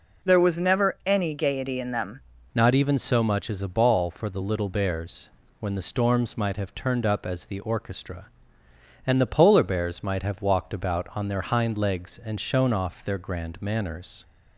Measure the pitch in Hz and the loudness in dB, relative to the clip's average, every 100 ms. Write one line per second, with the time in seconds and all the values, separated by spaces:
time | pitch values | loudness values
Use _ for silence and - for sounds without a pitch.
0 | _ _ 185 185 175 165 185 190 196 - | _ _ 4 6 6 2 2 4 2 0
1 | 190 202 170 147 147 135 131 127 123 120 | 0 2 0 0 0 0 -4 -4 -4 -4
2 | 98 135 - - - 117 120 131 139 139 | -4 -10 -20 -20 -6 2 4 4 2 0
3 | - 120 110 101 - 98 98 101 120 101 | 2 2 2 0 -2 -6 -4 2 4 4
4 | 87 - 107 95 95 107 101 101 98 82 | 0 -4 -6 -4 -4 -2 -2 0 0 -2
5 | 82 - - _ _ _ 104 98 - - | -6 -14 -18 _ _ _ -6 -4 -4 0
6 | 120 123 120 - 101 98 98 - 131 123 | 2 2 0 -2 -2 -2 -6 -6 -4 0
7 | 107 104 - 87 - 98 110 113 - 95 | 0 0 -2 -8 -6 -8 -4 -4 -4 -12
8 | - 87 - _ - _ _ - - - | -12 -14 -14 _ -20 _ _ -20 -20 -8
9 | - 131 127 - 185 202 95 92 87 - | 0 2 2 6 6 6 4 0 -2 -4
10 | 101 95 98 98 98 92 - 92 92 87 | -4 -2 -4 -2 0 0 0 -6 -2 -2
11 | - 104 101 98 - 120 117 104 104 92 | -4 -6 -4 -4 -2 -2 0 0 0 -2
12 | 90 - 110 107 - 131 131 104 92 - | -6 -12 -8 -6 -2 0 2 0 -2 -6
13 | - 98 87 87 82 80 101 110 92 80 | -6 -6 -4 -4 -4 -6 -4 -4 -4 -8
14 | - - - _ _ | -12 -16 -20 _ _